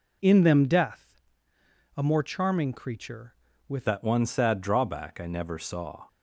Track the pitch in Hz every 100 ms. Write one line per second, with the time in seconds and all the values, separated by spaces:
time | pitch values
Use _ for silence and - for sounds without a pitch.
0 | _ _ 190 202 165 143 139 175 131 -
1 | _ _ _ _ _ _ _ _ _ -
2 | 143 156 143 - 190 185 139 127 131 110
3 | - 113 113 _ _ _ _ 139 113 101
4 | 110 120 117 - 117 104 92 110 117 76
5 | 76 - 85 87 85 80 - 87 82 -
6 | - _